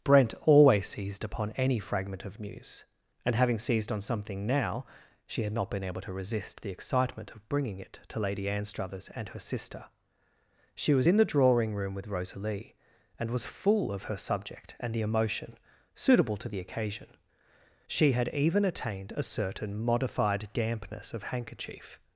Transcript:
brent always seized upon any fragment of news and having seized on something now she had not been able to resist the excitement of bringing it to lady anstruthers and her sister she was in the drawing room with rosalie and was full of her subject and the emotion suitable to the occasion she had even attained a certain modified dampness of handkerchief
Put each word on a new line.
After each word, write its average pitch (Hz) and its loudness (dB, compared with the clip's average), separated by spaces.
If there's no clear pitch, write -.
brent 139 6
always 143 8
seized 101 -2
upon 110 -4
any 131 2
fragment 95 -4
of 101 -10
news - -10
and 123 2
having 120 4
seized 113 2
on 104 -2
something 104 -4
now 120 0
she - -4
had 104 -2
not 107 -2
been 98 -2
able 92 -4
to 95 -8
resist 98 -4
the 104 -6
excitement 127 -2
of - -20
bringing 123 -2
it - -14
to 110 -6
lady 98 -2
anstruthers 101 -4
and 110 -6
her 104 -10
sister - -6
she - 2
was 131 4
in 190 4
the 214 6
drawing 123 4
room 98 -2
with 98 -8
rosalie 98 -4
and 117 -4
was 120 0
full 196 0
of 98 -6
her 101 -4
subject - -4
and 117 -4
the 113 -2
emotion 110 -2
suitable 139 4
to - -10
the 98 -6
occasion 104 -6
she 143 4
had 123 0
even 160 2
attained 104 -4
a - -2
certain 101 -2
modified 110 0
dampness 110 -4
of 107 -8
handkerchief - -10